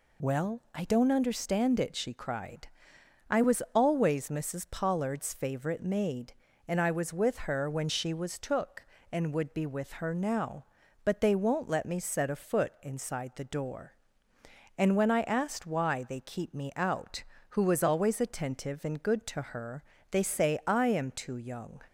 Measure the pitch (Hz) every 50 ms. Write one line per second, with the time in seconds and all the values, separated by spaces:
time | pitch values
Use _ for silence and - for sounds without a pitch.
0 | _ _ _ _ 143 135 139 147 175 202 226 240 _ _ - - 175 - 214 226
1 | 247 262 269 269 254 247 220 - - - 190 202 240 262 254 226 151 - - -
2 | - 127 120 - - - 120 110 95 - - - - - - _ - - - -
3 | - _ _ _ _ - 208 220 247 247 240 - - - _ 226 254 285 302 277
4 | 233 160 147 139 - - 147 143 147 - - 170 - _ - - 196 190 185 165
5 | 143 131 139 147 - - - - - 135 135 127 131 156 165 - 175 180 196 208
6 | 208 175 131 123 120 - - _ _ _ _ _ _ - 170 175 170 170 165 165
7 | 170 - 165 170 214 247 247 - - - 143 135 139 147 151 160 156 160 - -
8 | - 165 160 160 175 170 - - - - 285 262 - - - - - _ - -
9 | _ _ - 170 170 156 143 160 156 143 _ 160 156 147 135 139 135 - - -
10 | 165 165 170 175 190 208 226 220 165 - - 143 - _ _ _ _ _ _ _
11 | _ 208 202 - - 214 202 190 190 226 262 311 - - 156 156 - - 175 180
12 | - - - 160 143 139 143 - - - - 220 147 - - _ - 143 131 135
13 | - - 139 123 131 131 _ - 139 131 - 143 135 127 123 - - - _ _
14 | _ _ _ _ _ _ _ _ - - - - - - _ - 196 190 196 202
15 | 214 220 226 233 - - 214 247 285 294 - - - 165 156 165 170 160 143 127
16 | 127 120 135 131 - - - 190 170 - - 143 143 - - - 180 190 151 -
17 | - - - - - - - - - _ - 208 196 180 175 151 175 156 156 160
18 | 196 214 220 - 240 - - - 160 135 131 - - 143 143 147 - 151 156 151
19 | - 208 226 220 - - - 151 127 - - 120 117 117 123 147 - - - _
20 | _ _ - 190 196 - - - 165 151 151 - - - 202 233 254 247 220 160
21 | 135 131 - - - - 127 120 117 123 123 120 107 101 110 - - -